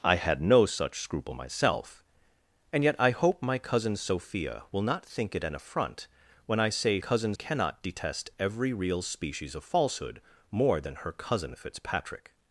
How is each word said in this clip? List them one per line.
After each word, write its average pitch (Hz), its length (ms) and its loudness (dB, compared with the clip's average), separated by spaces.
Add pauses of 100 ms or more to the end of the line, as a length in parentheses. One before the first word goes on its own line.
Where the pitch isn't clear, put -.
I 87 120 6
had 78 260 0
no 110 240 8
such - 340 -4
scruple - 360 -6
myself; - 680 -2 (720)
and 143 100 2
yet 147 140 4
I 127 140 6
hope 170 300 2
my 131 180 -2
cousin 110 360 0
Sophia 85 760 -4
will 98 100 0
not 123 240 -2
think 107 300 -6
it 92 80 -2
an 80 100 -4
affront - 540 -6 (400)
when 110 120 2
I 110 100 4
say 104 300 2
cousin 110 360 0
cannot 101 500 -4
detest - 560 -6
every 113 340 0
real 90 300 0
species 73 520 -6
of 76 80 -8
falsehood 127 580 -2 (300)
more 110 300 4
than 71 140 -6
her - 180 -6
cousin 78 420 -2
Fitzpatrick. - 760 -8 (180)